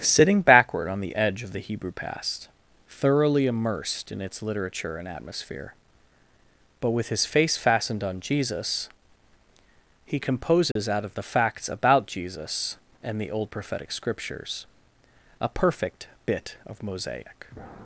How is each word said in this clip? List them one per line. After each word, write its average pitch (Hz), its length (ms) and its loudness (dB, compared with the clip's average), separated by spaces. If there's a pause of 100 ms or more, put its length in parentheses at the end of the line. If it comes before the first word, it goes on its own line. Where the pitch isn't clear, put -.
Sitting 190 380 6
backward 123 480 8
on 95 100 -2
the 98 160 -6
edge 107 280 0
of 92 100 -12
the 98 60 -6
Hebrew 95 320 -6
past, - 560 -8 (420)
thoroughly 143 560 4
immersed 113 680 -2
in 101 80 -8
its 95 220 -8
literature 95 560 -4
and 87 100 -8
atmosphere, - 680 -10 (1040)
but 127 80 2
with 117 200 0
his 110 140 0
face 156 320 2
fastened 113 480 2
on 92 160 -4
Jesus, 127 720 -2 (1120)
he - 140 -4
composes 131 720 0
out 104 160 0
of 95 80 -10
the - 80 -6
facts - 480 0
about 123 380 4
Jesus 87 680 -8 (260)
and 107 180 -4
the 101 80 -6
old 107 220 -4
prophetic 87 400 -8
scriptures - 760 -8 (760)
a 117 100 -2
perfect - 580 -2 (180)
bit - 300 -4 (120)
of - 140 -12
mosaic. 92 640 -10 (400)